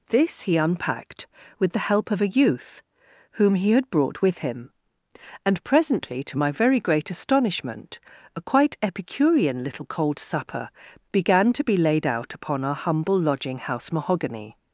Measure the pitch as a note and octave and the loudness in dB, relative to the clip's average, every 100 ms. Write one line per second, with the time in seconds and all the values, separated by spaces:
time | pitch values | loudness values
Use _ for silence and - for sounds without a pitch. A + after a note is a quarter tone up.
0 | _ A#3 E4 - - D#3+ D#3+ F3 - A#2+ | _ 2 2 -2 0 2 2 0 -2 -6
1 | - - - _ - _ F#3 G#3+ - G#3 | -8 -18 -18 _ -20 _ -2 -2 0 0
2 | - G3+ G3+ A#3+ C#4 B2 - - _ _ | 0 -2 0 4 2 2 -8 -20 _ _
3 | _ _ _ - G3+ G3 G3+ A#3 C4 D#3+ | _ _ _ 2 2 4 4 2 2 0
4 | C3+ - F#3+ F3+ C3+ A#2 A#2+ _ _ _ | 0 2 0 0 -6 -6 -14 _ _ _
5 | _ - - - G3 G3 - C#4+ D#4+ G#3+ | _ -20 -20 -4 -2 -2 2 2 4 -2
6 | - B2+ - C3+ D3 D3 A#3+ C4 - D#3 | -2 -8 -4 -2 -2 2 2 2 2 0
7 | - E3+ - C#4 A#3 - C3 - - - | 0 -10 0 2 2 -2 -8 -10 -14 -20
8 | - - - - - C4+ C#4+ - F#3+ - | -20 -20 -16 -14 0 2 2 0 -4 -4
9 | F3+ - D4+ D#4+ D#3 B2+ C3 - C#3+ - | -12 0 2 4 2 0 -6 -8 -10 -2
10 | D3+ D3 - D#3 - B2+ A#2+ _ - - | -2 -2 -4 -6 -4 -8 -8 _ -20 -20
11 | _ G3 F3 F#3 A3 A#3+ C#4+ F#3+ D#3+ D#3 | _ 0 4 4 4 2 0 2 4 2
12 | D3 A#2 A#2+ - - C#3 C3+ C#3+ F3+ D#3 | 0 -4 -6 -12 -6 -4 -2 -2 -2 0
13 | D#3+ G3 D#3 C#3 C3+ B2+ - B2 - D#3+ | 0 2 2 0 -4 -8 -6 -8 -4 -4
14 | - F3 - A2+ G#2+ - _ | -2 -2 -2 -6 -12 -18 _